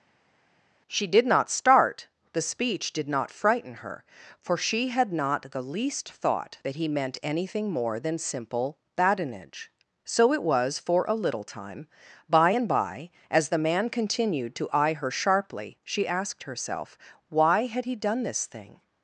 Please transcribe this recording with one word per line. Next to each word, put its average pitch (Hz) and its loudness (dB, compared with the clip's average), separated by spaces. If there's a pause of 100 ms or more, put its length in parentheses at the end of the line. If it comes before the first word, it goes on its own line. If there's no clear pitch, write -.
(880)
She - -4
did 208 6
not 190 4
start; 208 4 (240)
the 160 0
speech - -4
did 147 -4
not 139 0
frighten 208 0
her, - -14 (340)
for 175 0
she 233 -2
had 240 0
not 143 -2
the 131 -6
least 202 -6
thought - -2
that 135 -4
he 160 -4
meant 139 -2
anything 180 -4
more 117 -2
than 160 -4
simple 127 -4 (180)
badinage. 160 -2 (340)
So 240 4
it - -2
was 135 2
for 175 2
a 220 0
little 147 -2
time; 101 -12 (420)
by 165 6
and 233 0
by, 120 -2 (180)
as 151 2
the 165 0
man 175 0
continued 202 -2
to 151 -4
eye 151 2
her 143 -4
sharply, 156 -2
she - -2
asked 185 -6
herself 101 -8 (320)
why 165 2
had 240 -4
he 254 -6
done 226 -2
this 135 -6
thing? 104 -16 (240)